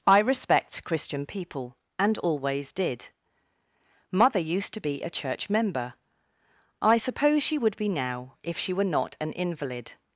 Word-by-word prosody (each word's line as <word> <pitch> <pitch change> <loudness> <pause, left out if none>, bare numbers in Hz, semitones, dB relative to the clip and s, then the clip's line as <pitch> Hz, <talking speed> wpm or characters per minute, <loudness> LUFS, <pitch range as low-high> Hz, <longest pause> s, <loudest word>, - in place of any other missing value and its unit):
I 195 +1 +10
respect 255 +5 +2
Christian 145 -3 -2
people, 140 -10 -8 0.2
and 205 +2 +3
always 140 -4 -1
did. 175 -10 -3 1.0
Mother 215 +3 +5
used 175 +4 -1
to 215 - -4
be 145 -2 -3
a - - -4
church 145 +2 -3
member; 195 - 0 0.9
I 225 +2 +6
suppose 290 +5 +3
she 310 - +3
would 220 -6 +1
be 210 - -1
now 130 -7 -3
if 170 0 -6
she 185 - +1
were 195 +2 +1
not 185 -6 -1
an 155 0 -2
invalid. 145 -9 -5
175 Hz, 155 wpm, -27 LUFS, 140-210 Hz, 1.0 s, I